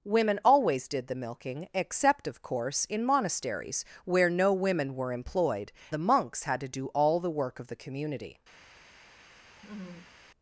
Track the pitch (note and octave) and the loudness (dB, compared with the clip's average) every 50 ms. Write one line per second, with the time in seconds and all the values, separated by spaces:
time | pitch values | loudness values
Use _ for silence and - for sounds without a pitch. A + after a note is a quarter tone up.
0 | _ G#3 G#3 A3+ A3 G#3+ G3+ G3 - A3 C4+ C#4+ B3 F3 C#3 B2+ - - - C3+ | _ 2 2 4 4 4 0 4 6 6 6 8 6 4 2 0 -2 -2 -4 -4
1 | B2 C3 B2+ B2+ B2 A2+ A#2+ _ - C3+ B2+ D3 F3 - - F#3+ E3+ _ - - | -2 -4 -6 -6 -4 -8 -8 _ -8 -8 -8 -8 -10 -4 -4 -4 -4 _ -2 2
2 | - C4+ C#4+ - - D3 A#2+ - - - C#3 A#2+ A#2 C3+ C#3+ - - - - G#3+ | 4 4 4 2 -4 -8 -8 -8 -8 -4 -2 -2 -2 -2 -2 -4 -4 -2 -4 -2
3 | A#3 B3+ C#4 C#4 A3 E3+ - - - B2+ G#2 F2 - - - - - - - - | 0 2 2 2 0 -2 -4 -4 -4 -4 -6 -6 -6 -6 -8 -8 -8 -10 -18 -14
4 | _ F#3+ F3 F3+ F3+ F3 F3 F3 F#3 G3 G3 F#3 F#3+ G3 F#3 D#3+ C#3 C3+ C3 C3 | _ 0 4 4 4 4 4 4 4 4 4 2 2 0 0 0 -2 -4 -4 -4
5 | C3 B2+ B2 A#2+ B2 - - F#3 F3 C#3+ A2 G2+ G#2 - _ - - - D#3 D3+ | -4 -4 -4 -6 -6 -4 0 0 2 2 0 -2 -6 -10 _ -20 -10 -8 -6 -2
6 | E3 G3+ C4 C4+ F3+ A#2 - - - D#3 C3 B2+ C#3 B2+ - C3 C3 - - C#3+ | 2 2 2 2 2 -2 -10 -10 -4 -4 -4 -4 -4 -8 -8 -8 -8 -4 0 2
7 | D3 D3+ D#3+ F3 F3 F3+ D#3 D3+ C3+ B2+ - - B2 - A#2+ - - - C3 C#3 | 4 4 2 2 0 -2 -2 -2 -4 -4 -6 -12 -12 -12 -12 -14 -12 -10 -8 -6
8 | D3+ D3+ C#3+ A#2 G#2 - - _ _ - - - - - - - - - - - | -6 -6 -6 -6 -8 -12 -16 _ _ -20 -20 -20 -20 -20 -20 -20 -20 -20 -20 -20
9 | - - - - - - - - - - - - - G#3 G#3 G3+ F#3 F3 F3 E3+ | -20 -20 -20 -20 -20 -20 -20 -20 -20 -20 -20 -20 -20 -16 -14 -14 -14 -14 -16 -18
10 | F3 - - - - - - _ | -20 -20 -20 -20 -20 -20 -20 _